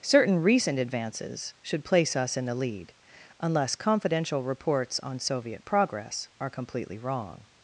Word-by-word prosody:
Certain 235 -11 +7
recent 200 - +5
advances 120 -3 -4
should 155 -4 -4
place 170 -5 +4
us 130 0 0
in 130 - -3
the 120 - -2
lead, 120 -9 -5 0.4
unless 150 -7 +1
confidential 165 -9 +1
reports 135 0 -1
on 130 -2 -7
Soviet 120 -3 -4
progress 195 - 0
are 135 - -3
completely 120 -6 -7
wrong. 120 - -6
135 Hz, 140 wpm, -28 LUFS, 120-165 Hz, 0.4 s, Certain